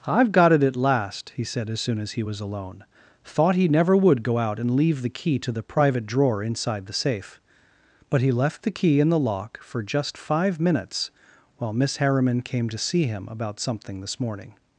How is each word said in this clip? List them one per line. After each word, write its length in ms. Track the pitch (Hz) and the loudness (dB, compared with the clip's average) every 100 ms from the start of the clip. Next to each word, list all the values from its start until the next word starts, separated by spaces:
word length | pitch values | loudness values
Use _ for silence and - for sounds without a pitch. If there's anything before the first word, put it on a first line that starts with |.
| - | 0
"I've 240 | 180 247 | 2 4
got 200 | 185 170 | 6 6
it 120 | 156 | 6
at 120 | 135 | 4
last," 560 | 127 135 127 98 - - | 2 2 2 -2 -10 -12
he 80 | - | -8
said 260 | 113 127 110 | -6 -6 -6
as 120 | 113 | -4
soon 180 | - 110 | -2 -2
as 140 | 104 | -4
he 100 | - | -6
was 180 | 107 104 | -6 -6
alone. 460 | 101 101 92 95 - _ _ _ - | -8 -8 -10 -14 -20 _ _ _ -6
"Thought 300 | - 165 185 | 2 2 4
he 120 | 185 | 4
never 300 | 147 175 190 | 4 4 4
would 260 | 190 131 | 6 4
go 140 | 113 117 | 0 -2
out 200 | 113 107 | -2 -2
and 200 | 120 127 | 0 2
leave 240 | 165 143 | 2 0
the 80 | 120 | -4
key 280 | - 170 131 | -4 -2 -2
to 120 | - | -2
the 100 | 110 | -6
private 440 | - - 143 123 107 | -4 2 2 2 -2
drawer 360 | 120 139 104 | 2 2 0
inside 440 | 110 113 - 107 95 | -4 -4 -4 -6 -6
the 80 | |
safe. 440 | - 147 107 - - _ _ _ _ _ _ _ | -4 -4 -4 -8 -20 _ _ _ _ _ _ _
But 120 | 143 | 0
he 100 | 131 | 2
left 300 | 120 143 - | 2 0 -2
the 100 | 220 | -6
key 280 | - 180 143 | 0 2 4
in 100 | 151 | 4
the 100 | 165 | 2
lock 420 | 123 98 107 - | 0 -2 -8 -16
for 220 | - 123 | -8 -8
just 340 | 101 143 143 - | -4 -4 -4 -12
five 420 | - 156 196 160 | -2 0 0 0
minutes 520 | 175 143 87 - - _ _ _ _ _ | 0 0 -2 -8 -10 _ _ _ _ _
while 160 | 117 | -4
Miss 240 | 110 135 - | 0 -2 0
Harriman 440 | 139 135 127 120 | 2 2 2 0
came 280 | - 123 117 | -2 -4 -4
to 80 | 110 | -4
see 300 | - 175 139 | -2 0 0
him 200 | 104 101 | -4 -8
about 320 | 110 110 104 | -8 -8 -6
something 400 | - 107 - 98 | -6 -6 -8 -10
this 220 | 95 - | -10 -6
morning. 320 | 120 101 101 107 _ | -6 -6 -12 -20 _